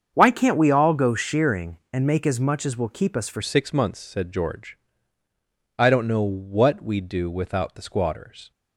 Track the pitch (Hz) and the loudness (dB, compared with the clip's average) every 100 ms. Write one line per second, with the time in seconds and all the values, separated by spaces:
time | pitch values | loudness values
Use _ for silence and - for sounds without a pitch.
0 | _ - 220 240 254 156 156 139 156 151 | _ 4 4 6 0 4 4 4 4 4
1 | 127 113 - 151 156 95 85 85 _ 131 | 0 0 -2 0 0 0 -6 -12 _ -2
2 | 135 151 156 120 135 147 143 120 117 - | 0 0 0 0 -2 -2 -4 -4 -6 -2
3 | 190 127 - 107 - 143 - 147 104 - | -2 -2 -6 -8 -2 -2 -2 -2 -2 -4
4 | - 101 90 92 82 - - - _ _ | -10 -8 -6 -4 -4 -6 -18 -20 _ _
5 | _ _ _ _ _ _ _ - 123 127 | _ _ _ _ _ _ _ 2 4 4
6 | 113 110 104 95 98 101 131 - 110 101 | 2 0 -2 -4 -4 2 2 2 -4 -4
7 | 92 92 87 87 90 98 87 - - 104 | -2 -4 -4 -4 -4 -4 -4 -8 -6 -2
8 | 85 78 - - - _ _ | -2 -4 -14 -20 -20 _ _